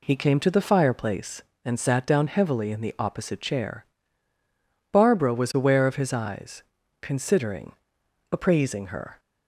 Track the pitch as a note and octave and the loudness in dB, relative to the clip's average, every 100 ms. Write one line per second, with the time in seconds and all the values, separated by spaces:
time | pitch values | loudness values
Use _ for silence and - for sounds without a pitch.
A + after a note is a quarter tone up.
0 | - C#3 D3 C#3 F#3 G3 - G3 C#3+ A#2 | -2 0 2 2 2 0 2 4 4 0
1 | A2+ F#2 - - _ _ B2 A#2+ - B2+ | -4 -6 -8 -16 _ _ -6 -2 0 0
2 | - D3 D3 - F#3 B2 G#2 G#2+ A2 - | 2 2 2 0 0 0 -4 -4 -8 -4
3 | G#2+ - - G2+ - C#3 G#2+ - _ _ | -6 -6 -10 -8 -4 -4 -4 -10 _ _
4 | _ _ _ _ _ _ _ _ _ G3 | _ _ _ _ _ _ _ _ _ 4
5 | A#3 G#3+ C3+ A#2 B2 C3+ C3+ C3+ C3 C3 | 6 4 2 0 0 2 4 4 2 0
6 | C3+ B2 G#2+ G2 - - _ _ _ _ | -4 -4 -6 -10 -14 -20 _ _ _ _
7 | - C3+ - G3 A2 F2+ G1+ _ _ _ | -6 -6 0 0 0 -8 -12 _ _ _
8 | _ _ _ E3+ - E3 C3+ G2+ F#2+ E2 | _ _ _ -2 2 2 2 -4 -8 -10
9 | - - _ _ | -10 -16 _ _